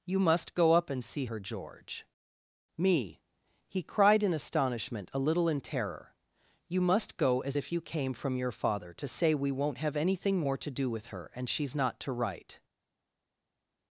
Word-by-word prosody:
'You 190 +1 0
must 165 -2 +3
go 165 -2 +6
up 170 0 +4
and 130 -3 -3
see 135 +4 -4
her, 115 -4 -5
George!' 100 0 -8 0.7
'Me!' 155 - +1 0.5
he 185 -2 -3
cried 210 +3 +6
in 195 -4 +3
astonishment, 120 - -2
a 135 - -1
little 165 +5 +2
in 145 -3 0
terror. 120 - -5 0.5
'You 185 +1 0
must 185 +4 +2
go 130 -1 +3
as 140 +1 -2
if 145 - -2
you 170 - +1
came 145 -5 -3
from 130 0 -3
your 125 -1 -1
father, 100 -4 -2
to 140 - -6
say 160 +4 +2
we 140 -1 0
won't 140 0 -1
have 150 -1 -2
anything 190 +4 +1
more 135 -3 0
to 150 - -5
do 130 -1 -1
with 110 -2 -5
her 90 -6 -10
and 125 0 -5
she's 145 -1 -1
not 130 -5 0
to 135 - -3
write.' 120 -8 -5
140 Hz, 185 wpm, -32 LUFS, 125-170 Hz, 0.7 s, go